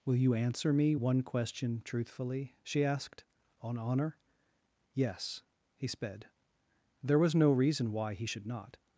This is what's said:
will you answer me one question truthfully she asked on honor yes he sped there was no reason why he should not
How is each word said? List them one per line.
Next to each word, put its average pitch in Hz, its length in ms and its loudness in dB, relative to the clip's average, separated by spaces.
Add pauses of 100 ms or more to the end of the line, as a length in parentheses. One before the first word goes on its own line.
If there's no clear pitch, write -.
will 131 100 2
you 127 180 6
answer 120 400 0
me 151 220 4
one 127 300 2
question 117 600 -4
truthfully 127 800 -6
she 147 220 0
asked 139 400 -4 (360)
on 120 160 -6
honor 127 400 -2 (760)
yes - 480 -4 (340)
he 131 120 -8
sped 104 380 -10 (760)
there 143 160 2
was 165 160 4
no 156 180 6
reason 131 400 2
why 107 220 -4
he 107 120 -6
should 104 220 -8
not 113 320 -10 (200)